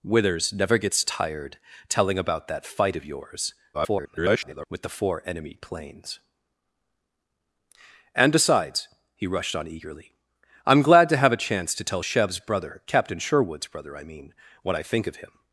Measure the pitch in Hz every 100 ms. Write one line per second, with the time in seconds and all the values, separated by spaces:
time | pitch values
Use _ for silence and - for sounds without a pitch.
0 | - 113 101 85 - 101 98 117 98 -
1 | - - 82 78 69 - _ - _ -
2 | 98 95 87 80 - 76 - - 98 82
3 | 73 71 - - - _ _ 98 98 101
4 | - - 90 107 - 76 - 80 - -
5 | 98 82 - 85 76 - - 85 73 -
6 | - - _ _ _ _ _ _ _ _
7 | _ _ _ _ _ _ _ _ - -
8 | _ - 135 156 - 123 76 - - _
9 | _ _ 92 92 - 82 80 82 78 76
10 | - _ _ _ _ _ - 139 143 170
11 | 165 147 135 117 - 101 85 - - 95
12 | 82 123 101 90 - 101 85 - - 135
13 | - 87 - 147 98 76 - 78 73 73
14 | 78 78 - _ - - 95 82 - 113
15 | 101 - - _ _